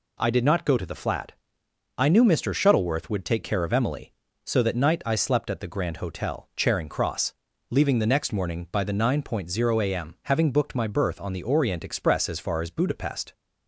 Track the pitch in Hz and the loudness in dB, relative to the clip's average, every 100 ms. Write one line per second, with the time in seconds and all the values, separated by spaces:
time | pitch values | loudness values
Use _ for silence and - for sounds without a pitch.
0 | _ - 117 120 123 165 - 123 85 87 | _ -4 0 2 2 2 2 0 0 -4
1 | - 85 - _ _ _ _ _ _ - | -2 -4 -6 _ _ _ _ _ _ -2
2 | 139 190 240 165 - 87 196 143 90 80 | 4 6 6 4 0 2 4 4 2 -2
3 | - 104 - 113 - 98 85 120 107 65 | -2 -6 -2 -4 0 0 2 0 0 -4
4 | - _ _ _ - 135 113 113 143 170 | -10 _ _ _ -2 2 2 2 2 0
5 | - 110 - 123 - 98 92 98 87 82 | -2 -2 0 0 0 -6 -6 -4 -4 -4
6 | 87 - 98 71 - - - 98 78 - | -8 -4 -6 -6 -10 -2 0 0 -4 -2
7 | 101 - - _ _ _ _ 127 143 123 | -2 -2 -8 _ _ _ _ 2 2 2
8 | 110 139 - 101 87 85 87 104 98 101 | 2 0 0 -2 -2 -4 -4 -2 0 0
9 | 113 147 - 107 87 95 120 113 101 92 | 0 0 -2 -4 -4 -2 2 2 0 -2
10 | 80 - - 139 160 135 143 127 110 107 | -6 -12 -2 2 2 2 0 -2 0 0
11 | 107 - 95 92 107 147 123 85 - - | 0 -2 -6 -4 0 0 0 -2 -6 -2
12 | 170 80 - 82 - 82 82 - 180 - | 0 0 -2 -4 -2 -2 -2 -2 -2 -2
13 | 85 - - _ _ _ | -6 -8 -12 _ _ _